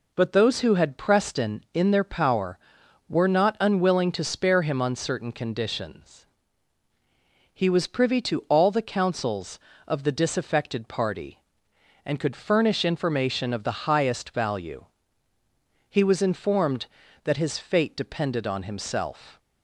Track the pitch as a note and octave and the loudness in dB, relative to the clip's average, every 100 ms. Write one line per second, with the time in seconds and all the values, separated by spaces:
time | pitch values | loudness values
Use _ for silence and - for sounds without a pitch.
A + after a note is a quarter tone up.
0 | _ - F3+ G3 A#3 - A#3+ F#3 D#3 - | _ 0 2 6 4 4 2 4 2 -2
1 | - G3+ - - A2 G#2+ _ E3 F#3+ G3+ | 2 2 2 -4 -4 -4 _ 0 2 2
2 | G3 - D3 A2+ F#2 F2+ _ _ _ _ | 0 0 0 2 -2 -10 _ _ _ _
3 | _ E3 F#3 F#3+ G#3 G#3 G#3 G3 F#3 F#3 | _ 0 2 4 2 2 2 4 4 4
4 | F3+ - D3+ - F#3 F#3 D3+ C3 B2+ B2+ | 0 -2 -6 -2 2 2 2 -2 -2 -4
5 | - A#2+ A#2 - A2+ A2 A2 - E2+ - | -4 -6 -6 -8 -6 -4 -4 -6 -10 -14
6 | _ - _ _ _ _ _ _ _ _ | _ -20 _ _ _ _ _ _ _ _
7 | _ _ _ _ _ - F#3 F3+ - - | _ _ _ _ _ -2 2 2 0 0
8 | B3 B3 - D3 - D3+ F#3+ G#3 A3 G3 | 0 0 -2 -4 2 4 4 2 -4 -2
9 | F#3 E3 B2+ G2+ F2+ - _ - - D3 | -2 -2 -4 -4 -8 -18 _ -20 -8 -4
10 | C#3+ C3+ D#3+ - - D3+ - B2 A2 - | -2 0 -2 -2 -2 -4 -2 -10 -8 -4
11 | A2 G2 C#2+ - _ _ _ _ _ _ | -4 -4 -10 -16 _ _ _ _ _ _
12 | - D3 D3 - - G#3+ A3 - E3+ E3+ | -8 -2 -4 -4 0 2 2 2 -2 -2
13 | F3+ D3 C3 - B2+ A#2+ G#2+ G#2+ - D3+ | -2 0 -2 -2 -4 -4 -4 -6 0 2
14 | C3+ B2 - A#2+ A2 G#2 E2 C2 - _ | 2 -2 -6 -4 -2 -4 -8 -12 -16 _
15 | _ _ _ _ _ _ _ _ _ G3+ | _ _ _ _ _ _ _ _ _ 2
16 | G3 F#3 F#3+ F3+ G#3 G3+ D#3 B2+ - _ | 4 2 2 0 0 0 0 -2 -8 _
17 | - _ - C#3 D#3+ - - F3+ D3 - | -20 _ -4 0 -2 -4 0 0 0 -4
18 | C3 - C#3+ A#2+ G#2 G2 F#2+ G2+ - A2+ | -8 -4 -2 -2 -4 -6 -6 -8 -4 -4
19 | D#2+ - - - _ _ | -4 -8 -20 -20 _ _